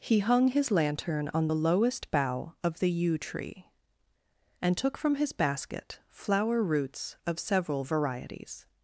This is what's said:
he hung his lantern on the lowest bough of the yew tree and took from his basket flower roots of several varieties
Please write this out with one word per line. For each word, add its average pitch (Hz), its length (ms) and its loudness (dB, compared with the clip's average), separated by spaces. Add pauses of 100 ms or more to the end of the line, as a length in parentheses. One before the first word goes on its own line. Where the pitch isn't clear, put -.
he 220 140 4
hung 247 300 4
his 269 240 2
lantern 151 640 0
on 160 160 2
the 156 80 2
lowest 180 560 0
bough 139 420 0 (100)
of 165 180 -2
the 185 100 2
yew 170 260 0
tree - 480 -10 (960)
and 180 160 2
took 269 200 -2
from 294 180 0
his 285 160 -2
basket - 800 -4
flower 214 560 0
roots 147 500 -2 (100)
of 170 140 -2
several 156 460 0
varieties 135 840 -4 (160)